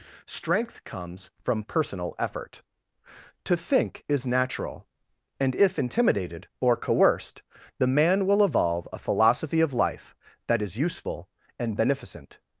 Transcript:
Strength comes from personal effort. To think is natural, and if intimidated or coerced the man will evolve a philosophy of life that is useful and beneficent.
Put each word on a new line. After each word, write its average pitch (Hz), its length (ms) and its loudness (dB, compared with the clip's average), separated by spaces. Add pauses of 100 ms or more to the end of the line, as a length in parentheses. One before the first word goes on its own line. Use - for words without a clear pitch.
(240)
Strength - 580 -4
comes 90 480 -10 (100)
from 110 220 0
personal 90 560 -2
effort. - 420 -6 (840)
To 180 100 2
think 170 540 0
is 139 160 0
natural, 123 640 -2 (520)
and 131 160 2
if 190 240 2
intimidated 117 680 -2 (120)
or 123 180 4
coerced 120 640 0 (380)
the 127 80 4
man 165 400 2
will 202 160 4
evolve 90 500 0
a - 60 -10
philosophy 120 600 2
of 147 120 0
life 95 400 -2 (340)
that 117 140 2
is 98 160 -4
useful 92 520 -4 (280)
and 117 200 -4
beneficent. 113 640 -4 (200)